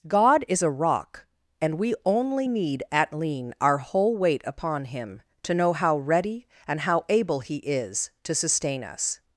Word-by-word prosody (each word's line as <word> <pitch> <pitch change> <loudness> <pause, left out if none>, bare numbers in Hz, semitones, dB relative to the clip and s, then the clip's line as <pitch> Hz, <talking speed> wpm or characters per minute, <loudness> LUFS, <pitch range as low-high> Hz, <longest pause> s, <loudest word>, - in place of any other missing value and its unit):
"God 240 - +6
is 185 -1 +1
a 165 - +4
rock," 160 +4 -2 0.3
and 155 0 0
we 225 +3 0
only 260 +6 +1
need 170 - -2
at 150 0 +2
lean 145 -6 -5
our 140 0 +4
whole 195 - +1
weight 175 -9 +1
upon 150 -4 -5
him 115 -6 -10 0.2
to 175 - -2
know 175 0 +3
how 160 -2 +2
ready 180 - 0 0.2
and 150 +1 -3
how 170 -3 +2
able 215 -9 +2
he 145 +3 -7
is 130 -9 -3
to 165 -2 -3
sustain 145 -5 +1
us. - - -3
160 Hz, 175 wpm, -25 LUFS, 140-190 Hz, 0.3 s, God